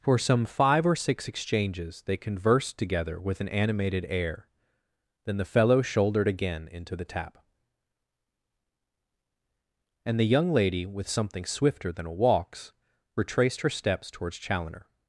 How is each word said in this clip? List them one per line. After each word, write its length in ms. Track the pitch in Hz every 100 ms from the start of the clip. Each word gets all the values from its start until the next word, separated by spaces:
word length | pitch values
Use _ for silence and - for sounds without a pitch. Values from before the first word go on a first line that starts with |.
For 160 | - 123
some 280 | - 123
five 400 | 113 - 135 151
or 100 | 170
six 340 | 165 - 131 -
exchanges 720 | - - 110 101 92 85 -
they 120 | - 98
conversed 600 | - 98 107 127 - -
together 420 | 95 87 82 82
with 220 | 95 95
an 80 | 98
animated 560 | 101 107 104 98 92 85
air; 420 | 92 85 78 _ _ _ _ _ _ _ _ -
then 100 | 101
the 80 | 95
fellow 360 | 120 113 127
shouldered 460 | 127 113 101 107 101
again 420 | 95 95 80 78
into 260 | 87 87 90
the 80 |
tap; 340 | 87 87 82 _ _ _ _ _ _ _ _ _ _ _ _ _ _ _ _ _ _ _ _ _ _ _ _ _ _ _ 120
and 120 | 113
the 60 |
young 300 | 113 131 175
lady, 320 | 143 98 90 90
with 220 | 101 98
something 360 | - 107 92
swifter 480 | 92 - 143 - 92
than 140 | 85 82
a 60 |
walks, 600 | 85 123 95 85 - - _ _ _ _ -
retraced 440 | 101 - 127 -
her 80 | 151
steps 400 | - 104 92 -
towards 280 | - 87 -
Challoner. 500 | - 95 82 82 - _